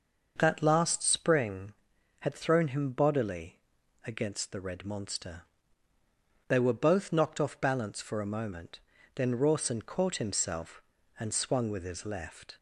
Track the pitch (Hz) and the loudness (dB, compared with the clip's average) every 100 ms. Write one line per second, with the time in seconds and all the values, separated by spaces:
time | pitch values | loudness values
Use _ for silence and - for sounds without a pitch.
0 | _ _ _ - 160 - 156 156 170 - | _ _ _ 0 0 4 2 4 2 0
1 | - - - 156 113 95 101 - _ _ | 0 2 4 2 2 -6 -12 -18 _ _
2 | _ _ 147 - - 165 160 139 139 123 | _ _ -6 -4 2 4 4 0 -2 2
3 | 147 143 107 87 82 _ _ _ _ _ | 4 4 0 -4 -10 _ _ _ _ _
4 | - 110 107 98 - 101 92 90 101 104 | -12 -6 -6 -4 -8 -8 -8 -8 -8 -8
5 | 98 - 92 82 _ _ _ _ _ _ | -8 -10 -10 -14 _ _ _ _ _ _
6 | _ _ _ _ _ 127 123 113 151 190 | _ _ _ _ _ 4 4 4 4 4
7 | - 160 151 - 143 - 135 131 104 - | 4 2 2 0 -2 0 0 0 -2 -8
8 | - 107 101 107 110 87 87 - _ _ | -6 -4 -2 -4 -4 -8 -12 -20 _ _
9 | _ - 127 120 147 156 - 117 - - | _ -2 0 2 2 2 0 -4 -4 0
10 | 185 - 110 - - 82 82 - _ _ | 0 0 -2 -2 -2 -4 -6 -16 _ _
11 | _ - 110 - - 131 117 101 90 85 | _ -8 -4 -4 0 0 0 -2 -6 -8
12 | 107 101 76 - - - | -8 -8 -8 -14 -20 -20